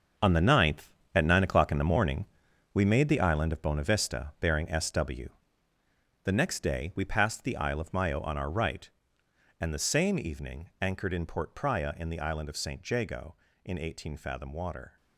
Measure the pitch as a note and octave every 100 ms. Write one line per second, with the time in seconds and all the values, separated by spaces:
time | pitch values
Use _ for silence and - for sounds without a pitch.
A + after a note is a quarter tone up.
0 | _ _ G2+ E2 F#2+ C#3+ D#2 C#2+ - _
1 | _ - D#2+ F#2 F#2+ - D#2+ D2 D2+ E2+
2 | F2 C2+ - _ _ _ _ G2 G2+ A2+
3 | D3 D#3 F2+ D2+ D#2+ D#2+ D#2 D2+ D2 G#2+
4 | - B1 C2+ - F2 D#2 E2 D#2+ - -
5 | D2 B1+ A#1+ _ _ _ _ _ _ _
6 | _ _ - G2 F3+ - E2+ C2 D#2+ F#2+
7 | G2 G#2+ G#2+ - C3+ - D2 D2 E2 F#2
8 | F#2 D2 D#2+ D2 C#2 F2+ G2 - - _
9 | _ _ _ _ _ _ E2 D2+ - D3
10 | F#3+ F3+ E2 D2 C2+ B1+ E2+ _ F#2+ F#2
11 | G2 F2 E2 F2+ D2+ - C#3+ A2 D2 D2
12 | E2 E2 D2+ D#2 D2 - - C#2+ - A#2+
13 | G2+ B1+ D2 _ _ _ - F2+ D#2+ -
14 | D#2+ D2 C#2+ C2+ C#2 D#2 F2 C#2+ - _
15 | _